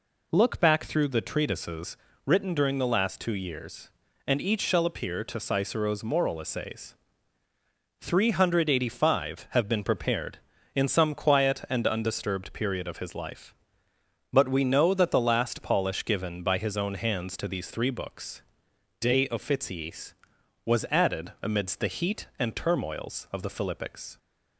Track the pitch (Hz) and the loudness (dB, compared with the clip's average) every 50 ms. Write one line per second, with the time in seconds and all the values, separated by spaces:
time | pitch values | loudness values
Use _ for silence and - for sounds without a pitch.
0 | _ _ _ _ _ _ - 180 226 240 - - - 160 156 156 - - - 156 | _ _ _ _ _ _ 4 4 4 4 4 4 4 4 4 4 0 -2 0 2
1 | 147 139 127 117 107 - - 151 151 139 95 - - - 82 80 85 - - _ | 2 4 2 0 -2 0 0 0 0 0 -2 -4 -4 -6 -6 -6 -6 -10 -12 _
2 | _ _ _ _ _ 135 151 196 - 190 170 147 143 135 139 135 131 123 120 101 | _ _ _ _ _ 4 4 4 4 0 0 2 2 2 2 2 2 2 4 2
3 | 95 95 - - - 120 107 98 92 90 80 76 - - - - - - _ _ | 2 0 -2 -4 -4 -2 -2 -2 -2 -4 -6 -8 -10 -12 -14 -16 -20 -20 _ _
4 | _ _ _ _ _ - 139 143 156 190 220 208 - - - 170 170 170 - - | _ _ _ _ _ 0 0 0 2 -2 -2 0 0 2 2 2 2 2 -2 -4
5 | - 92 87 92 113 - - 110 - - 113 98 98 - - 113 107 104 107 101 | -4 -4 -2 -4 -4 -4 -6 -8 -2 0 0 0 0 -2 -2 0 0 0 0 -2
6 | - 110 139 175 170 113 85 80 80 - - - - 98 - - - - - _ | -4 -2 0 0 0 0 -2 -4 -6 -6 -6 -8 -8 -8 -12 -14 -16 -18 -20 _
7 | _ _ _ _ _ _ _ _ _ _ _ _ _ _ _ _ _ _ _ _ | _ _ _ _ _ _ _ _ _ _ _ _ _ _ _ _ _ _ _ _
8 | - - 175 185 214 233 185 156 190 175 170 170 160 151 139 127 127 117 - - | -4 2 2 4 4 4 4 4 2 4 4 2 2 4 2 2 2 -2 0 2
9 | - 160 143 87 76 76 80 - - - - 127 107 101 117 104 101 - 110 - | 2 4 4 2 -2 -4 -8 -10 -14 0 0 0 2 2 -2 0 2 0 0 0
10 | - 131 117 85 78 80 - - _ _ _ _ _ _ _ 139 135 135 - 170 | 0 -2 -2 -2 -4 -6 -10 -14 _ _ _ _ _ _ _ 0 0 2 4 2
11 | 160 156 147 - - 151 143 139 135 135 135 - - - 131 120 110 - 110 110 | 2 2 0 0 2 4 4 6 4 2 0 -2 -4 -2 -2 0 0 0 0 0
12 | 110 113 - - - 107 98 95 92 - - - 110 101 95 92 87 87 82 - | -2 -2 -4 -2 -4 -4 -4 -4 -6 -10 -6 -4 -2 -2 -2 -2 -4 -6 -6 -6
13 | 92 85 - 90 80 80 - - - - _ _ _ _ _ _ _ _ _ _ | -8 -8 -6 -8 -8 -8 -10 -12 -18 -20 _ _ _ _ _ _ _ _ _ _
14 | _ _ _ _ _ _ - 131 139 131 131 135 135 127 131 139 156 180 190 175 | _ _ _ _ _ _ 4 4 6 6 2 2 2 4 4 4 4 4 4 2
15 | 180 - - 131 120 117 113 117 123 - - - - - 117 98 95 95 98 - | 2 4 4 2 4 4 2 2 0 -2 -6 -12 -2 0 2 2 2 0 -2 -4
16 | - - 107 92 92 87 87 90 87 95 92 92 107 107 98 104 101 101 98 87 | -2 0 -2 0 0 -4 -6 -2 0 0 0 0 0 -2 -2 -2 -2 -2 -4 -2
17 | 98 113 104 92 87 92 - - - 92 95 92 85 - - 113 120 131 127 92 | -2 -2 -2 -2 -4 -6 -6 -6 -6 -4 -4 -6 -8 -8 -4 -2 -2 -2 -2 -4
18 | 76 - _ - - - - - _ _ _ _ _ _ _ _ _ _ _ _ | -8 -10 _ -14 -14 -14 -14 -16 _ _ _ _ _ _ _ _ _ _ _ _
19 | - 120 127 131 135 127 120 110 - - 143 135 - - 95 85 80 80 - - | 0 2 2 2 2 0 -4 -6 0 -2 -2 -2 -2 -8 -6 -8 -8 -10 -10 -12
20 | - - _ _ _ _ _ _ _ _ _ _ _ 113 117 110 - - 147 165 | -16 -16 _ _ _ _ _ _ _ _ _ _ _ 2 2 2 2 0 2 2
21 | 180 139 87 82 82 92 - _ - 110 107 104 98 95 - _ 113 98 - - | 2 2 0 -2 -6 -10 -12 _ -4 -2 0 0 -2 -2 -4 _ -2 -2 -2 -2
22 | 170 185 214 - - - _ - 135 113 - - - 160 175 143 90 78 78 76 | -2 -2 -4 -6 -10 -16 _ -4 -4 -4 -4 -2 0 0 0 0 0 -4 -4 -6
23 | - - - - - _ - 95 90 101 - - 104 92 85 - - - - - | -8 -8 -10 -12 -8 _ -6 -4 -4 -6 -4 -2 -2 -2 -2 -4 -6 -10 -10 -12
24 | - - - _ _ _ _ _ _ _ _ | -16 -16 -16 _ _ _ _ _ _ _ _